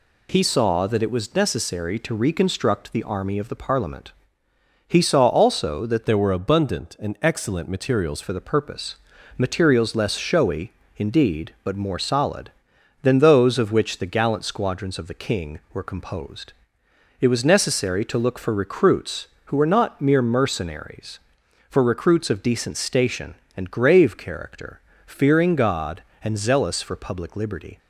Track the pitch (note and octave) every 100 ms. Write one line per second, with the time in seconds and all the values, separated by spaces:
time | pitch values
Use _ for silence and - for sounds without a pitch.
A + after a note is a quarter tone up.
0 | _ _ - F#3 F#3 C#3 G#2+ F2 G2+ A2+
1 | G#2+ A#2+ G#2+ F3+ G3+ A#2 - F2+ E2+ G#2+
2 | - A2 B2+ E3 F#3+ - A#2+ G#2 - A#2
3 | - G2+ F#2+ G2+ G#2 - - C3+ F2+ C2+
4 | - _ _ _ _ _ _ _ _ E3+
5 | E3 D3 B2 D3+ A3+ - F2 D2 A2+ A2+
6 | - G#2 G2+ F2+ F#2+ D#3+ C#3 D#2 - -
7 | G#2 - D#3+ D#3+ - F2+ D2 F#2 - A#2
8 | D#2+ D2 - F#2 - D3 - F2 - -
9 | _ - - - B2 - D#3+ B2 A2+ A2
10 | G#2 - - E3+ A2 D2+ F#2+ _ _ -
11 | G#2 D#3 B2 D2+ E2 _ - G2 G2 F2
12 | - C#3 B2 C2+ - _ _ _ _ _
13 | C3 C3 D#3 C#3+ B2 A#2+ G#2+ A2 G#2 -
14 | F2+ A2 A2+ G#2+ - - G2 F2+ F#2+ F#2
15 | E2 - - G#2+ D2+ D#2+ _ F#2+ - F#2
16 | - F2+ C#2+ - - _ _ _ _ _
17 | _ _ B2+ B2+ C3+ G3+ - - F#2+ F2+
18 | A#2 B2 A#2+ - - G#2 F#2+ - F#3+ A2
19 | - - - _ - C#3+ D3+ G#3+ A3 -
20 | C#3 C#3 A#2+ A#2+ C3+ - F2 D2+ - -
21 | - - _ _ _ _ _ C#3 A#2+ A2+
22 | F3+ E3+ - G#2+ A#2 A#2 - - - B2+
23 | B2+ - C#2+ - _ - F#2 - B2+ F#3
24 | C#3 - - D2+ - - - - _ _
25 | _ - C#3 D#3 F3 D#3+ A2 E2 D2+ F#2
26 | _ _ A2 G#2+ G#2+ C#3 F2 - - F#2
27 | - F#2 E2+ G2+ G#2+ F2 D#2 -